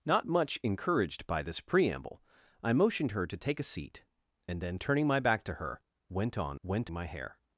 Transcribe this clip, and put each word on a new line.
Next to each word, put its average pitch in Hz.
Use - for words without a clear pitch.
Not 156
much 165
encouraged 104
by 78
this 80
preamble, 107
I 113
motioned 165
her 98
to -
take 147
a 143
seat, -
and 87
then, 90
turning 147
my 139
back 117
to 90
her, 67
went 98
on 71
went 98
my 85
hair. 82